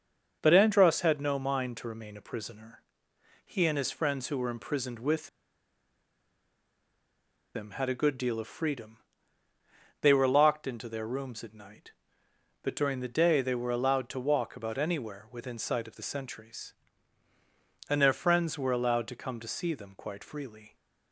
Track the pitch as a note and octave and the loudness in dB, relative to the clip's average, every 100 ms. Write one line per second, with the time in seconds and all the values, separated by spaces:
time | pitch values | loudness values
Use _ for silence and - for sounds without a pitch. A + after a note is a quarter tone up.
0 | _ _ _ _ D#3 F3 G#3+ G3+ F3+ - | _ _ _ _ 6 8 6 8 6 6
1 | E3+ C#3+ C#3+ C#3 C3+ C3+ B2+ A#2 A#2 A2+ | 0 2 0 -2 -2 -2 -4 -6 -8 -8
2 | G#2+ G#2 - A#2+ G#2+ G#2+ A2 - _ _ | -12 -14 -8 -8 -8 -14 -18 -20 _ _
3 | _ _ _ _ _ - E3 D3 C3 - | _ _ _ _ _ 0 2 2 -2 -2
4 | D3+ C#3 - C3+ B2 A#2 - C#3+ B2 A2+ | -2 -2 -4 -2 -2 -4 -4 -4 -4 -4
5 | B2+ D#3+ - _ _ _ _ _ _ _ | -2 -2 -4 _ _ _ _ _ _ _
6 | _ _ _ _ _ _ _ _ _ _ | _ _ _ _ _ _ _ _ _ _
7 | _ _ _ _ _ A2+ G#2 G#2 C3 B2+ | _ _ _ _ _ -10 -8 -4 -4 2
8 | D3+ C3 B2 A2+ A2 - D#3+ C3 A2 A2+ | 0 2 -2 -2 -6 -4 -4 -4 -10 -20
9 | _ _ _ _ _ _ _ _ _ _ | _ _ _ _ _ _ _ _ _ _
10 | D3 C#3 C3 C#3 D3+ D3 - A#2+ A2+ A2 | 6 6 6 8 8 4 -8 -8 -6 -6
11 | A2 C3 C3+ A#2 A2 A2 G2+ G#2+ - _ | -4 -4 -6 -10 -12 -14 -18 -18 -20 _
12 | _ _ _ _ _ _ C3+ B2 C#3+ C3 | _ _ _ _ _ _ -6 -2 -2 -2
13 | B2+ C3+ E3+ D3+ B2+ B2 B2 A#2+ C3 C3+ | -4 2 4 4 2 -2 0 0 2 0
14 | B2 C3+ B2+ D3 A#2 A#2 A2 A2 D#3+ E3 | -2 -4 0 0 0 -6 -6 -2 -2 -2
15 | A2+ G2 A2 A#2+ B2+ A#2 - B2 A2+ - | -6 -10 -12 -10 -8 -8 -2 -2 -4 -10
16 | - C#3 C3+ - A2 - - _ _ _ | -8 -8 -8 -14 -14 -16 -16 _ _ _
17 | _ _ _ _ _ _ _ _ - D3 | _ _ _ _ _ _ _ _ -4 4
18 | C#3 C3 F3 F3 E3 D3+ C3 B2 B2 A#2+ | 4 4 2 2 0 -2 -2 0 0 0
19 | A2+ A#2 C#3 A#2 A2 - F3 C#3+ G2 G2 | -2 -8 -8 -8 -8 -6 -6 -6 -10 -10
20 | G#2+ G2 - D3+ C3+ G#2+ G#2+ _ _ _ | -10 -10 -10 -10 -10 -12 -20 _ _ _
21 | _ | _